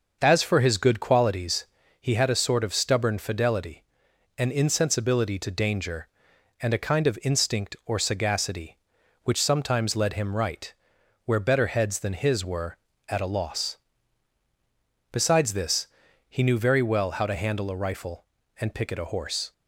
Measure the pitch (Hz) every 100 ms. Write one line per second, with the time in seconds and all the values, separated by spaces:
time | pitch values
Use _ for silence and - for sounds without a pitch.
0 | _ _ 135 165 - 160 127 107 127 113
1 | - 123 120 95 85 - - _ _ _
2 | - 113 131 120 - 120 110 - - 127
3 | 117 107 - 107 120 107 87 78 _ _
4 | _ _ _ - 127 139 147 - 160 -
5 | 113 123 107 98 - 92 107 104 90 82
6 | - _ _ _ _ _ 120 117 - 151
7 | 151 110 135 139 - 110 101 - - 110
8 | - 98 107 101 - 92 80 _ _ _
9 | _ _ - 120 - 147 - 123 110 110
10 | 104 107 101 104 104 76 - _ _ _
11 | _ _ - 110 101 135 110 120 107 -
12 | 104 92 143 117 90 87 85 - _ _
13 | - 101 95 101 80 - - - _ _
14 | _ _ _ _ _ _ _ _ _ _
15 | _ 120 - 165 127 101 82 - - _
16 | _ _ _ - 127 120 123 131 117 107
17 | 95 - 104 92 107 104 98 92 95 95
18 | 90 87 _ _ _ - 110 - 117 87
19 | 82 98 76 - - _